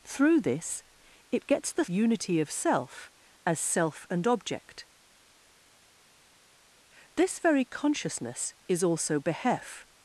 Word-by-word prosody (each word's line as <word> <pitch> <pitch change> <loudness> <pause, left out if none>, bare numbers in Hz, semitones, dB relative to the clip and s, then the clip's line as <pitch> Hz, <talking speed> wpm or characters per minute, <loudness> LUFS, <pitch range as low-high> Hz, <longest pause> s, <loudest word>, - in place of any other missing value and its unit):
Through 295 +3 +4
this - - -3 0.5
it - - -2
gets 285 +2 +2
the 340 -3 0
unity 210 -3 +2
of 155 -1 -1
self 335 - -1 0.3
as 170 -5 +1
self 165 -5 0
and 175 -2 -2
object. 245 0 -2 2.3
This 355 +4 +2
very 300 -7 +4
consciousness 295 +3 -3
is 185 -1 +1
also 160 -3 +2
behef. 170 - -2
225 Hz, 110 wpm, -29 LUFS, -, 2.3 s, Through